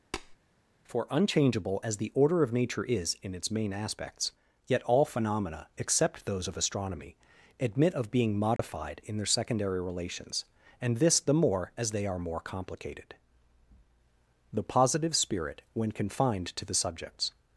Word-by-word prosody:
For, - - -3
unchangeable 125 - +3
as 110 -2 -2
the 110 +1 -5
Order 150 +5 +5
of 120 -5 +1
Nature 125 -1 0
is 110 -9 0
in 95 -3 -8
its 90 +4 -3
main 110 -2 -1
aspects, 105 +1 -4 0.3
yet - - +2
all 125 +5 +5
phenomena, 105 - -3
except - - +2
those 95 -2 -3
of - - -9
Astronomy, 95 -8 -2 0.5
admit 140 - +3
of 125 -7 -3
being 115 -5 +2
modified 95 -9 -2
in 110 -2 -7
their 105 -2 -3
secondary 100 -4 +1
relations, 90 0 -5 0.4
and 120 -2 0
this 165 +4 +7
the 140 -3 +3
more 95 - +2
as 115 -2 -1
they 100 -1 -2
are 90 -2 -3
more 85 -1 -5
complicated. 95 -1 -10 1.4
The - - -2
Positive 150 +6 +3
spirit, - - +1
when 110 -2 -2
confined 100 -3 -1
to - - -4
the - - -7
subjects - - 0
110 Hz, 150 wpm, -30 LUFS, 95-125 Hz, 1.4 s, this